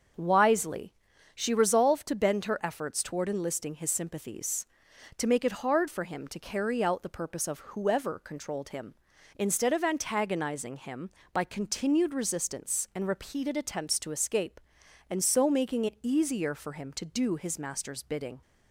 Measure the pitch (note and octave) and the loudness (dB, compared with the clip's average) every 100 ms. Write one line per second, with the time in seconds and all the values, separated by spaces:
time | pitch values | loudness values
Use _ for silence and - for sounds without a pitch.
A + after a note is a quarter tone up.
0 | _ - E3+ F#3+ A3 A3 D#3+ - - _ | _ -6 4 8 8 6 2 -6 -10 _
1 | _ _ - - - A3+ G#3+ A3+ C4 D4+ | _ _ -20 -4 0 4 6 8 6 4
2 | - A3+ G3 G3+ F#3+ G#3+ E3+ - D#3 - | 0 2 2 2 0 -2 -2 -4 -6 -4
3 | - F3 F3+ G3+ E3+ - D#3 D#3 D#3+ - | -4 -2 0 0 -2 -4 -6 -6 -2 -2
4 | E3+ D#3 - - - - - _ _ - | -4 -6 -10 -8 -4 -6 -8 _ _ -20
5 | - - A3+ A#3+ B3 - B3+ D4+ F4 - | -20 -4 2 4 2 -2 2 2 2 -2
6 | F3 C#3 C#3 D#3+ - G3+ G#3+ A#3 F3+ F3+ | -6 -8 -10 -12 -6 -2 0 2 2 0
7 | F3+ - E3 E3+ - D3 - G#3 G3+ B3 | -4 -8 -8 -4 -4 -6 -8 -2 2 2
8 | A#3 - - D3 - C#3+ C#3+ C#3 A2 - | 0 -8 -10 -12 -6 -6 -6 -10 -12 -18
9 | _ _ - - G3+ F#3+ A#3+ D#4 E4 D#4 | _ _ -20 -2 0 2 2 4 2 0
10 | - G#3+ G#3 F3 D3+ D3 C3 C#3 - B2+ | 0 0 0 0 -2 -4 -8 -10 -10 -10
11 | F#3 _ - F3+ F3+ G3+ G3+ - C4+ D4+ | -10 _ -4 -2 -2 -4 -4 0 4 4
12 | E4+ C#4 G#3+ - - C3+ - - - F#3 | 4 0 -2 -2 -2 -6 -4 -4 -4 -4
13 | F#3+ F#3 - C#4 C#4 D4 C#4+ F3+ D#3 - | -2 -2 -4 -4 -2 -2 -4 -6 -2 -2
14 | D#3+ D3+ - G#3+ E3 - _ _ - - | -2 -2 0 0 0 -8 _ _ -20 -20
15 | _ F#3 F3+ B3+ C#4+ C#4 B3+ B3 A3 - | _ 0 2 4 6 4 2 0 0 -2
16 | A#3+ C#4+ D4+ A#3+ D#3 C#3+ D3+ D3 C3+ - | 0 2 2 0 -2 -2 -8 -8 -10 -10
17 | E3+ A#3 B3 D#3+ F3 - C#3 C#3 - C3+ | -8 0 0 0 -2 -4 -6 -6 -8 -10
18 | - D3+ C3+ B2+ _ _ _ | -6 -6 -6 -10 _ _ _